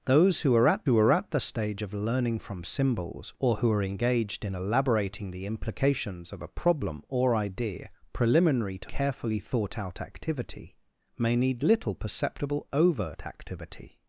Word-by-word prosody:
Those 165 +6 +5
who 135 -6 +4
are 115 +1 +6
at - - +1
who 125 -6 +4
are 110 +1 +6
at 185 0 +1
the 150 - +1
stage 105 -4 0
of 105 -1 -6
learning 115 +3 -1
from 95 -5 -9
symbols, 120 -5 0
or 120 -4 +2
who 115 +1 +1
are 105 -1 +1
engaged 110 +2 -1
in 95 - -4
elaborating 105 -1 0
the 95 +2 -7
implications 110 -5 -2
of - - -9
a - - -8
problem 140 - -1
or 125 -2 +2
idea 105 -1 -4 0.2
preliminary 120 - +3
to 95 - -13
carefully 120 -6 -3
thought 110 -6 -3
out 95 -4 -7
activity, 150 -7 -7 0.4
may 115 0 +2
need 125 0 0
little 225 0 +3
perceptible 145 +6 -1
overt 160 +2 +1
activity. - - -12
115 Hz, 160 wpm, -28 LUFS, 105-135 Hz, 0.4 s, are